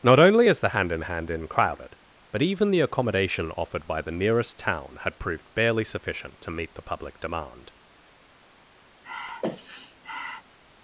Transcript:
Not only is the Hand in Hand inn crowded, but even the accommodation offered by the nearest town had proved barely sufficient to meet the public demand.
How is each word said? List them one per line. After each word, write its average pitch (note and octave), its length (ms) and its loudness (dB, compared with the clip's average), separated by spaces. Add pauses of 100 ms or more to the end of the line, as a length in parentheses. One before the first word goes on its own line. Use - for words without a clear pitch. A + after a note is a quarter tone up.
Not B2+ 160 10
only G#3+ 300 8
is F3 140 4
the G2+ 80 2
Hand F#2 220 0
in D#2+ 100 -2
Hand E2 280 -6
inn D#2+ 180 -4
crowded, D#2 500 -2 (340)
but G#2+ 100 -2
even G3 300 0
the F3+ 80 2
accommodation G2 720 0
offered E2 340 -6
by D#2 160 -4
the D#2+ 100 -6
nearest G#2+ 460 0
town D#2+ 440 -6
had - 180 -4
proved - 340 -8
barely A2+ 300 2
sufficient - 580 -8
to E2+ 100 -10
meet E2 240 -8
the - 60 -14
public D2+ 380 -10
demand. D2+ 520 -10 (3000)